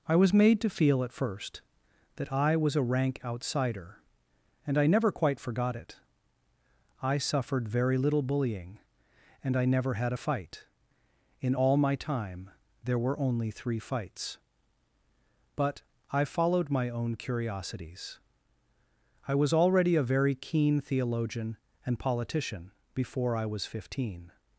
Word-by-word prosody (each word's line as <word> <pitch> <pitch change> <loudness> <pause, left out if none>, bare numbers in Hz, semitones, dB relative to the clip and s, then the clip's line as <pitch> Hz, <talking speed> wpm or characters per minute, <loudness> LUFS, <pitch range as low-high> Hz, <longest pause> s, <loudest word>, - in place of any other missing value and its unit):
I 160 - +3
was 190 +2 +7
made 210 +1 +8
to 220 - +2
feel 145 -8 +3
at 125 -1 -6
first 105 -8 -6 0.5
that - - -7
I 145 +4 +3
was 155 -2 +1
a 150 - +4
rank 130 +1 0
outsider, 120 - -3 0.7
and 145 0 0
I 145 - +5
never 215 +5 +5
quite 145 -5 +1
forgot 125 0 -3
it. - - -13 1.0
I 135 +2 +1
suffered 130 -3 -1
very 125 +3 +2
little 145 +2 +2
bullying, 115 -8 -3 0.6
and 130 -1 0
I 125 - +2
never 130 0 +2
had 120 +2 -1
a - - -1
fight 125 - -5 0.7
in 130 0 0
all 130 +1 +4
my 140 -1 +3
time 100 - -6 0.4
there 125 -1 +1
were 130 +5 -1
only 120 -5 0
three 115 +2 -4
fights 115 -4 -6 1.2
but 145 0 -1 0.3
I 140 +1 +2
followed 170 +2 +1
my 130 -3 0
own 120 -1 -3
curiosities. 100 -8 -6 1.1
I 140 - -1
was 145 +2 +3
already 175 +1 +5
a 155 - +4
very 135 +2 +2
keen 150 +2 +1
theologian 115 -4 -2 0.3
and 125 -2 -1
politician 120 - -3 0.2
before 125 -1 -2
I 110 -1 -2
was 105 -3 -4
fifteen. 95 -4 -7
130 Hz, 140 wpm, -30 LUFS, 115-145 Hz, 1.2 s, made